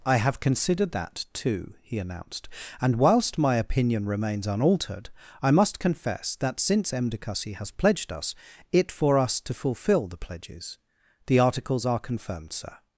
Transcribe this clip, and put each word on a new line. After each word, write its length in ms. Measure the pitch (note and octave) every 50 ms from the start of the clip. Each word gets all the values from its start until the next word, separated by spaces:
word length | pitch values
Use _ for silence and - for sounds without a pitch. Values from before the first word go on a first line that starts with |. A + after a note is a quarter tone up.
| -
"I 120 | C3 C3
have 220 | A#2 G#2 C#3 - -
considered 540 | - C3 C3 - - - F3+ F3 G#3 F3
that, 320 | - G2 E2 - _ - - _
too," 420 | _ - - C3 A2 F#2 - - - -
he 180 | _ - A#2+ G#2+
announced. 500 | F#2+ F2+ F2+ E2+ - - - - - - - - - - - -
"And 140 | C3+ B2+ A#2+
whilst 400 | A2+ C3 E3 G#3+ B3 A3+ - -
my 200 | E3 D3+ C3+ B2
opinion 500 | A#2 G#2+ - - C3+ B2 A#2+ A#2 G#2+ G2+
remains 400 | G2+ G#2 G#2 A2 G#2+ G#2+ G2+ G2
unaltered, 640 | G#2+ G2+ G#2 B2+ E3 G3 F3 - - G2 F#2+ - - - - - - - -
I 80 | - C#3
must 280 | C#3 F3 G#3 - - -
confess 560 | - F3+ D#3+ - - A#2+ G2 - - - -
that 220 | _ C3 C3 B2+ -
since 340 | - - G3 G#3+ F#3 -
M. 160 | - B2+ B2 A#2
de 80 | A2
Cussy 360 | G#2+ - - G2 - - A2
has 180 | G2+ - G#2 -
pledged 400 | - - - G3+ G#3 - - -
us, 240 | F2 D2+ - - - - - - - - - _
it 180 | - F3 F3+ -
for 280 | - - D#3 C#3+ C#3 C3+
us 200 | C3 B2 - -
to 120 | _ -
fulfil 540 | C3 - - C3+ A#2 - - - G#3 E3+ A2
the 100 | F2 F2
pledges. 640 | - - - F#2 E2 - - - E2 - - - _ _ _ _ _ _ _ _ _ _
The 120 | - C3 B2
articles 460 | B2 B2+ - C3 - - C3+ B2 G#2+
are 140 | B2+ A#2+ A2
confirmed, 540 | - - A#2 G#2+ - - F#2+ D#2+ D#2+ D#2+
sir." 260 | - - - - - - _ _ _